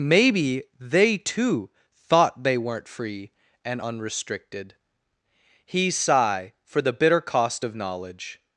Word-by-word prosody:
Maybe 165 Hz, -, +5 dB, 0.2 s
they, 185 Hz, -, +4 dB
too, 230 Hz, +7 st, -2 dB, 0.2 s
thought 165 Hz, -6 st, +3 dB
they 130 Hz, -2 st, +2 dB
weren't 115 Hz, -2 st, -6 dB
free 100 Hz, -4 st, -10 dB, 0.3 s
and 125 Hz, +1 st, -5 dB
unrestricted!" 110 Hz, -4 st, -7 dB, 0.9 s
He 185 Hz, 0 st, 0 dB
sigh 95 Hz, -, +2 dB
for 145 Hz, -, -1 dB
the 130 Hz, -3 st, 0 dB
bitter 160 Hz, +6 st, +4 dB
cost 120 Hz, -3 st, -1 dB
of 115 Hz, -2 st, -6 dB
knowledge. 90 Hz, -3 st, -9 dB
125 Hz, 120 wpm, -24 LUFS, 110-165 Hz, 0.9 s, Maybe